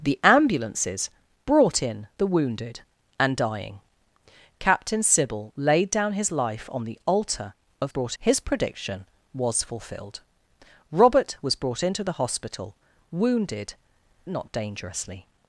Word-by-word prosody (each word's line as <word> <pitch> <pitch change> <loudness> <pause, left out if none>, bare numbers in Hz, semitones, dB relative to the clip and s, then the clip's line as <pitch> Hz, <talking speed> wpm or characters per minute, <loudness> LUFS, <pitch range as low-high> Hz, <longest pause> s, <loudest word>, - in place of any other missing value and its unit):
The 140 -2 0
ambulances 285 +3 +4 0.3
brought 275 - +5
in 105 -4 -6
the 200 - +1
wounded 125 - -2 0.4
and 135 0 +3
dying. 100 -4 -4 0.8
Captain 220 +4 +2
Sybil 110 - +3
laid 150 +7 +2
down 210 -1 +1
his 205 0 0
life 120 -8 -3
on 130 -3 -6
the 115 0 -10
altar 175 - -1 0.3
of 135 +1 -4
brought. 130 -3 -5
His 245 +4 +3
prediction 100 - -5 0.3
was 120 -4 0
fulfilled. 105 -3 -12 0.7
Robert 245 - +5
was 135 -3 +1
brought 130 +3 -4
into 195 +3 -1
the 180 - -3
hospital, 125 -6 -5 0.4
wounded, 195 - -1 0.5
not - - -7
dangerously. 95 -5 -8
135 Hz, 125 wpm, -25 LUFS, -, 0.8 s, brought